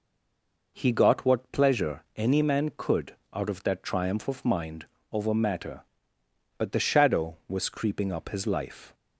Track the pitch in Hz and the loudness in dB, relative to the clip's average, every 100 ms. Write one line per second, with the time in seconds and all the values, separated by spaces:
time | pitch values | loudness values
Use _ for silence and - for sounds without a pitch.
0 | _ _ _ _ _ _ _ - 127 117 | _ _ _ _ _ _ _ -2 0 6
1 | 110 123 127 127 _ - 139 117 80 73 | 4 6 2 2 _ 2 2 2 -2 -4
2 | _ - 113 147 151 143 147 - - 95 | _ -4 2 2 2 2 -2 -6 0 0
3 | 73 - _ 98 101 95 - 95 - 95 | -2 -16 _ -6 -4 -2 -2 -2 -2 -2
4 | 92 107 - 135 123 92 80 80 - _ | 0 -2 -4 -4 0 0 -2 -10 -16 _
5 | _ 107 107 110 110 90 78 67 _ _ | _ -4 0 0 0 -2 -8 -12 _ _
6 | _ _ _ _ _ _ 104 110 - 147 | _ _ _ _ _ _ -4 -2 2 4
7 | 143 92 80 82 - 95 - - 110 92 | 4 2 -2 -10 -6 -4 -4 -4 -4 -2
8 | 98 85 - 101 104 82 65 - - _ | -4 -4 -6 -6 -2 -2 -4 -12 -20 _
9 | _ | _